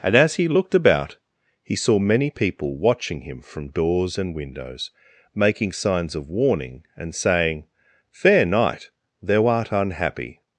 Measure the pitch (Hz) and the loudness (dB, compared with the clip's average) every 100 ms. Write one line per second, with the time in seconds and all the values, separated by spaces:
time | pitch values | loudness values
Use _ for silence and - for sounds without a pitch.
0 | 92 117 156 - 170 175 185 185 151 76 | 4 4 4 0 0 0 2 4 4 4
1 | 71 - _ _ _ _ - 101 - 104 | -2 -12 _ _ _ _ -8 -2 2 2
2 | 98 117 143 - 101 - 71 71 104 123 | 4 2 0 -2 -4 -2 -8 -2 -2 -2
3 | - 80 69 65 - - 71 85 82 90 | -6 -10 -10 -14 -14 -12 -8 -2 0 0
4 | 92 95 92 80 69 65 64 65 - _ | -2 -4 -6 -6 -10 -12 -14 -12 -14 _
5 | _ _ _ 104 104 - 101 - 104 90 | _ _ _ 0 0 2 -4 -2 0 0
6 | 85 80 69 92 135 92 64 64 _ - | -2 -6 -6 0 0 0 -4 -12 _ -12
7 | 82 - 104 87 82 78 - _ _ _ | -10 -2 0 2 0 -2 -12 _ _ _
8 | _ - 185 202 92 104 98 - - _ | _ 0 4 4 4 2 0 -2 -18 _
9 | _ _ 95 104 117 117 110 104 98 82 | _ _ 0 2 4 0 0 -2 -2 -2
10 | 82 - 60 - _ | -4 -4 -12 -14 _